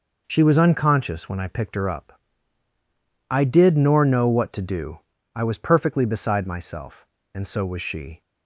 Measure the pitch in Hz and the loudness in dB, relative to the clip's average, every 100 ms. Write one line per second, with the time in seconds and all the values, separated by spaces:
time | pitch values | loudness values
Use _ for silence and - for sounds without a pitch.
0 | _ _ _ - 156 151 170 165 151 143 | _ _ _ 2 4 6 4 2 2 0
1 | - 82 - 98 92 - 110 101 98 76 | -2 -10 -8 -6 -6 -6 -6 -4 -4 -6
2 | _ _ _ _ _ _ _ _ _ _ | _ _ _ _ _ _ _ _ _ _
3 | _ _ _ 135 139 147 180 151 143 151 | _ _ _ 0 2 6 6 4 4 4
4 | 143 127 120 117 107 - 92 90 73 78 | 4 2 2 0 -2 -6 -6 -6 -6 -12
5 | _ _ _ 113 113 110 - 165 156 139 | _ _ _ -6 -4 -4 2 2 2 -2
6 | 117 107 - 104 95 87 - 80 65 - | -2 -2 -2 -2 -4 -8 -8 -12 -14 -20
7 | _ _ _ 95 95 110 92 90 - 80 | _ _ _ -8 -6 -4 -4 -6 -8 -10
8 | 69 80 _ _ | -12 -16 _ _